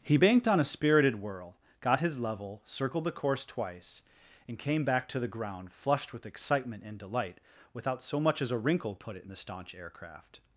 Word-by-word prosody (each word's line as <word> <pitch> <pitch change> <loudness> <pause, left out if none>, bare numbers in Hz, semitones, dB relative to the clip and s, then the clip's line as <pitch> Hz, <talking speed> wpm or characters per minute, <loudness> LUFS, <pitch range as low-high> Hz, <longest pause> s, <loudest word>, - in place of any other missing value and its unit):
He 150 -1 +5
banked 225 +8 +7
on 200 -6 +6
a - - +5
spirited 145 -6 +4
whirl, 90 -4 -10 0.3
got 130 +3 +4
his 165 -6 -1
level, 105 -3 -6
circled 135 +5 -3
the 170 - -1
course 135 -2 -1
twice, 90 -9 -8 0.5
and 115 -2 -9
came 150 +1 0
back 130 -1 +1
to 130 - -2
the 120 - -2
ground 100 -6 -8
flushed 140 -2 -1
with 120 - -12
excitement 125 -7 -2
and 105 -1 -12
delight, 100 -2 -5 0.3
without 130 -1 -4
so 145 +3 -2
much 155 -1 +2
as 125 -2 -1
a 120 - +1
wrinkle 120 - 0
put 110 +2 -12
it 90 - -14
in 95 - -15
the 95 - -13
staunch 90 0 -10
aircraft. 90 -2 -15
125 Hz, 205 wpm, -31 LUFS, 100-145 Hz, 0.5 s, banked